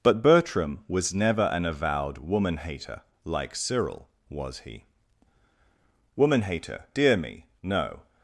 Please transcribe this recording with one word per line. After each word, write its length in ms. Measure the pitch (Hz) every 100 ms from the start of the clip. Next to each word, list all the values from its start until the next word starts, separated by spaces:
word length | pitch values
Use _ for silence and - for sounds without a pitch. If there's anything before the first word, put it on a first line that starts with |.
"But 200 | 123 110
Bertram 600 | 143 170 170 98 76 71 -
was 260 | 92 90
never 300 | 95 110 110 101
an 120 | 87
avowed 540 | 85 73 78 73 71 67
woman 400 | 78 104 95 78
hater, 460 | 78 69 - - _ _ 78
like 280 | 78 67
Cyril, 540 | - - 123 80 50 - _ _
was 300 | 71 67 65
he?" 260 | - 55 _ _ _ _ _ _ _ _ _ _ _ _ _ -
"'Woman 280 | 147 135
hater' 420 | 98 85 - 52 -
dear 240 | - 143 104
me, 300 | 65 50 _ _
no 420 | 90 95 62 50 _ _